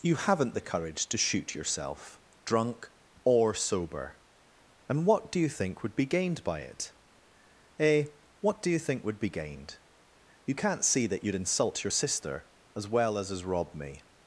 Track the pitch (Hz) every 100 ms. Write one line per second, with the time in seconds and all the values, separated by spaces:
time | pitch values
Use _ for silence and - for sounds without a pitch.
0 | 170 156 - 190 127 - - 90 82 78
1 | - 110 - 98 - 73 76 - 69 73
2 | - - - - - 113 117 117 - _
3 | _ - 127 123 110 104 - 98 85 76
4 | 67 - _ _ _ _ - _ - 143
5 | 175 214 - 180 156 - 92 90 110 -
6 | 135 175 185 165 - 80 64 - - -
7 | _ - _ - - - _ - 156 151
8 | 147 - - _ 202 202 175 165 - 127
9 | 104 104 104 82 76 69 71 - _ _
10 | _ _ - - - 135 208 175 - 135
11 | 110 95 104 95 92 - 117 - 101 -
12 | - - 76 69 - _ _ - 101 117
13 | 113 104 95 95 90 90 82 78 71 69
14 | - -